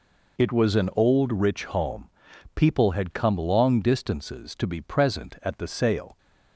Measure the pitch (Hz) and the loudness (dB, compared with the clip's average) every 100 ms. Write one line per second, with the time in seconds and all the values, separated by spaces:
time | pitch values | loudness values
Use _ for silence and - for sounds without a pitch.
0 | _ _ _ - 120 117 110 104 92 - | _ _ _ -2 0 4 2 2 0 2
1 | 113 135 135 104 101 - - 95 76 57 | 4 4 0 0 0 -2 -6 -4 -4 -6
2 | - _ _ - - - 156 147 107 90 | -16 _ _ -20 -12 2 2 4 0 0
3 | 90 - 113 95 82 101 127 120 101 131 | -4 -2 0 0 0 2 4 2 2 0
4 | - 113 - 127 113 - 101 85 - - | -2 -6 -6 -14 -14 -6 -4 -4 -4 0
5 | 139 104 80 - 95 - 85 - 120 85 | 0 -2 -12 -8 -8 -6 -10 -2 0 0
6 | - - _ _ _ | -6 -20 _ _ _